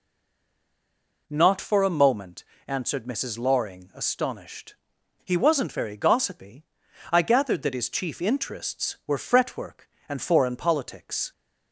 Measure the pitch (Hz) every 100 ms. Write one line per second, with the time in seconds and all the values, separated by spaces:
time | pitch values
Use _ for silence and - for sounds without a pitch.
0 | _ _ _ _ _ _ _ _ _ _
1 | _ _ _ 147 175 190 - 202 196 160
2 | 139 110 92 87 _ _ - 135 120 139
3 | 117 113 127 110 123 131 107 92 92 -
4 | - - 143 110 87 - - _ _ _
5 | _ _ - 180 254 294 165 - 113 104
6 | 160 247 - 170 98 120 _ _ _ -
7 | - 170 165 240 285 175 - 127 - -
8 | 180 - 185 277 - 92 - - - -
9 | - 139 - 254 247 - - - _ _
10 | _ 143 - 165 127 123 170 156 - 92
11 | _ - - _ _ _ _